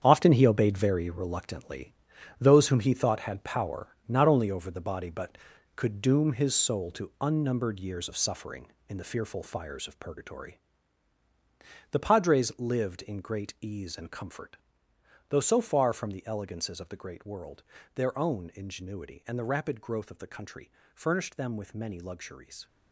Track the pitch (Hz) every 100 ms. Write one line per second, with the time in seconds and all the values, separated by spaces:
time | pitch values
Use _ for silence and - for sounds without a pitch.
0 | 131 151 180 127 131 107 104 98 104 92
1 | 87 85 90 82 - 76 - 67 - _
2 | _ - - - 131 147 143 127 110 123
3 | 123 110 - 101 - 127 90 64 - _
4 | - 123 151 139 107 95 90 90 92 92
5 | 90 85 90 - - - _ - 120 101
6 | 127 139 156 113 139 - - 107 87 -
7 | 104 _ 143 156 143 123 117 98 92 90
8 | - - - 90 73 65 - _ _ 98
9 | - 120 110 98 - - 78 69 - -
10 | - 76 - 67 67 - _ _ _ _
11 | _ _ _ _ _ _ - - _ 143
12 | - 220 175 139 117 - 120 120 101 90
13 | - 104 - 110 101 - 110 104 92 -
14 | 85 - 92 - - - _ _ _ _
15 | _ _ _ 143 - 240 226 147 127 113
16 | 107 95 - 107 98 87 - 87 92 92
17 | 95 87 104 101 76 71 _ - - -
18 | 127 135 165 110 85 - 98 - 92 98
19 | 73 71 - 120 117 143 151 117 - 113
20 | 104 - - - 104 - - _ _ -
21 | 160 180 - - 127 107 98 107 110 90
22 | 90 90 - 67 - - - _ _